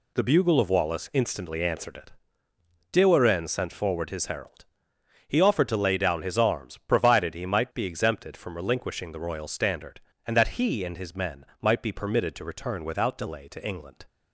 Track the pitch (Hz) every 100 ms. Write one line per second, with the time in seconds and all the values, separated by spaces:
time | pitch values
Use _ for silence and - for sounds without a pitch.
0 | _ - 104 160 175 151 90 92 78 82
1 | - 139 123 - 85 80 87 80 - -
2 | - - _ _ _ _ _ _ _ 175
3 | 190 165 120 90 82 - 90 - 104 85
4 | 80 92 - 76 65 _ - _ _ _
5 | _ _ _ 147 190 202 131 107 98 95
6 | 95 85 90 92 113 78 64 - - 120
7 | 120 117 87 82 90 104 123 - 95 82
8 | 110 110 80 - 92 85 95 127 95 -
9 | 85 78 85 78 78 - 107 82 71 -
10 | _ _ - 117 110 - 247 120 87 87
11 | 90 90 90 69 - _ 107 113 110 -
12 | 101 117 87 - 82 - 127 98 78 82
13 | 117 - 107 76 71 - 110 90 71 _
14 | - _ _